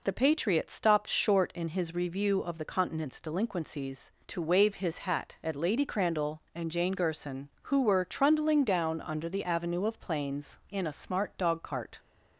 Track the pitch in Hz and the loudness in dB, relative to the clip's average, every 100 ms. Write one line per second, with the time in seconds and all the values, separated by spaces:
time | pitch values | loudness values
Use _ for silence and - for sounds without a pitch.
0 | - - 277 311 - 165 - - 220 208 | -2 2 2 2 2 0 0 0 4 4
1 | - - - 196 180 - 165 175 170 170 | 2 0 4 4 2 -2 -4 -2 -2 -2
2 | 180 180 208 196 175 160 156 - 185 160 | -2 0 0 0 -2 -6 -4 -2 0 -2
3 | 151 - 156 165 226 180 151 147 135 135 | -6 -6 -6 -2 -2 -2 -4 -6 -6 -8
4 | - _ - - 160 185 208 - 185 - | -14 _ -8 -4 2 4 4 2 -4 -2
5 | - 147 - - 160 143 170 233 285 220 | -2 -2 -4 -6 -6 -2 0 0 0 0
6 | 180 160 147 156 _ 175 165 165 180 190 | 0 2 -2 -4 _ -6 -4 0 0 2
7 | 170 151 147 135 143 _ - 277 240 190 | 0 -2 -6 -8 -10 _ 0 2 4 4
8 | 180 - 285 311 302 302 240 180 160 160 | 2 2 4 4 4 4 4 2 2 -2
9 | - 156 165 190 180 170 170 175 208 - | -4 -4 -2 -4 0 0 0 0 -2 -4
10 | - 156 143 143 - - - 196 175 - | -4 -2 -2 -4 -6 -18 -8 -4 -4 -4
11 | - 185 - - 175 165 - 135 - - | -4 -2 -2 0 0 0 -2 -6 -6 -14
12 | _ _ _ | _ _ _